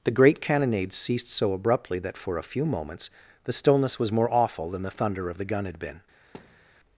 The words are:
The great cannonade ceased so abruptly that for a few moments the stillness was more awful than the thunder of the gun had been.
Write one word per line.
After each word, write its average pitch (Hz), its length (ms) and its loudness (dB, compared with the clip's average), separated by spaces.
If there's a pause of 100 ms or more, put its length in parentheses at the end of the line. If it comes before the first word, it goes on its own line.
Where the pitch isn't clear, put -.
The 127 80 0
great 135 300 6
cannonade 117 520 0
ceased - 380 -4
so 104 220 0
abruptly 95 460 0
that 90 180 -8
for 90 200 -6
a 80 60 -4
few - 220 -4
moments 85 440 -6 (340)
the - 80 -6
stillness 139 480 4
was 113 120 0
more 113 200 2
awful 107 400 0
than 92 100 -6
the 95 100 -6
thunder 95 380 -4
of 87 80 -8
the 98 80 -6
gun 101 200 -4
had 82 140 -10
been. 78 220 -12 (960)